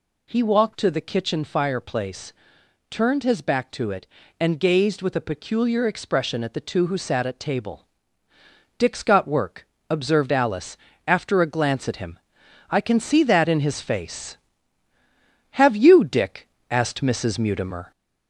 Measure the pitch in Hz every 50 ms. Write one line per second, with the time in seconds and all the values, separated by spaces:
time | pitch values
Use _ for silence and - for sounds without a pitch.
0 | _ _ _ _ _ _ - 233 240 214 208 208 220 214 _ - - 185 147 160
1 | - - - 190 180 - - 160 147 - - 156 143 143 131 120 - - - 117
2 | 101 98 92 - - - _ _ _ _ _ _ _ _ _ _ _ _ - -
3 | 220 240 277 285 240 254 233 160 - - 143 131 123 _ - - 123 104 95 95
4 | - _ _ - - _ _ _ 165 165 165 139 190 180 180 185 202 214 185 -
5 | 185 185 - 170 - - 151 _ - - 220 226 240 240 233 233 247 220 208 -
6 | - _ - 135 - - - 117 117 113 - 160 _ - - 185 175 170 190 175
7 | - - 147 127 123 127 127 _ - 151 139 127 104 101 82 - _ _ _ _
8 | _ _ _ _ _ _ _ _ _ - _ _ _ _ _ _ 240 240 - -
9 | - - 208 185 - - 147 139 101 87 _ - _ _ _ _ _ _ 160 156
10 | 127 127 160 151 139 127 147 131 123 113 95 92 - - - _ _ _ _ _
11 | _ - 175 180 - - 202 185 170 151 - 160 151 143 139 127 - - 107 -
12 | 98 85 85 _ _ _ _ _ _ _ - _ _ _ 160 202 - - 233 226
13 | - - 294 311 320 233 202 170 160 165 165 151 143 147 135 - - - 120 98
14 | 85 - - - - - - _ _ _ _ _ _ _ _ _ _ _ _ _
15 | _ _ _ _ _ _ _ _ _ _ - - 269 277 214 208 226 320 381 339
16 | 208 131 - 123 98 - _ - - _ _ _ _ _ 120 123 120 - - -
17 | 143 131 117 - - 117 98 113 113 107 98 87 95 92 95 87 87 - _ _
18 | _ _ _ _ _